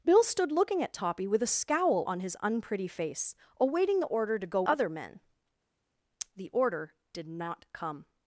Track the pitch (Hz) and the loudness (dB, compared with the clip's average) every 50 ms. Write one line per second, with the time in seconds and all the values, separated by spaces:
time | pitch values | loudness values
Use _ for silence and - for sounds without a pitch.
0 | _ - 349 440 466 - - - 359 285 302 330 381 - 403 359 247 - - - | _ 8 8 8 8 6 2 0 0 2 2 2 2 2 2 -2 -2 -2 -4 -2
1 | 196 170 165 - 190 196 202 220 240 233 - - - - 294 330 370 349 220 180 | -2 -2 -2 -2 0 0 2 2 2 0 0 -2 0 0 0 2 4 4 4 2
2 | 135 - 185 180 185 185 - - - 208 226 233 - - 220 190 190 180 - - | 0 -2 -4 -4 -4 -6 -6 -4 -2 -2 -2 -2 -2 -4 -4 -4 -4 -6 -4 -4
3 | 165 156 - - - - - _ - _ _ - 254 269 285 349 381 370 403 381 | -6 -4 -4 -8 -10 -10 -12 _ -20 _ _ 0 0 2 4 2 2 2 2 0
4 | 311 - - 226 220 214 220 208 190 175 196 190 185 196 302 285 233 165 160 156 | 0 0 0 -2 0 0 -2 -4 -4 -2 -2 0 2 2 0 0 0 -4 -4 -8
5 | 123 82 - - _ _ _ _ _ _ _ _ _ _ _ _ _ _ _ _ | -10 -12 -16 -20 _ _ _ _ _ _ _ _ _ _ _ _ _ _ _ _
6 | _ _ _ _ - _ _ 190 190 - - 240 262 240 180 151 156 160 _ _ | _ _ _ _ -14 _ _ -16 -14 -4 0 0 0 0 0 -4 -8 -10 _ _
7 | _ _ - 175 156 160 165 170 170 170 170 _ - _ - - 175 160 151 143 | _ _ -14 -14 -12 -10 -8 -8 -8 -8 -8 _ -14 _ -14 -10 -8 -8 -8 -10
8 | 160 _ _ _ _ | -16 _ _ _ _